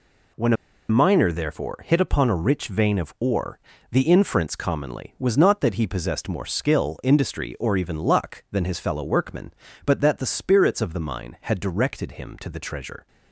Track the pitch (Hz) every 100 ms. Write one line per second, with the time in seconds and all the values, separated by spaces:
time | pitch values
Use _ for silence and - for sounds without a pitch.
0 | _ _ _ - 117 113 _ _ - 110
1 | 160 196 95 82 78 - 65 50 - 165
2 | - 147 127 90 85 - - 98 104 101
3 | 82 - 127 98 50 - _ - _ 127
4 | 131 180 202 101 80 - - 78 69 55
5 | 50 _ 127 117 180 202 131 95 107 95
6 | 85 76 - 80 - - - 147 76 80
7 | 131 143 135 - 60 - 117 98 85 78
8 | 95 175 - - _ 101 87 87 98 73
9 | 73 131 - 65 50 _ - - - 139
10 | 147 - 131 - - 196 160 - 95 85
11 | 78 60 58 - - 98 98 87 131 -
12 | 78 - 60 52 - 76 - 73 65 -
13 | _ _ _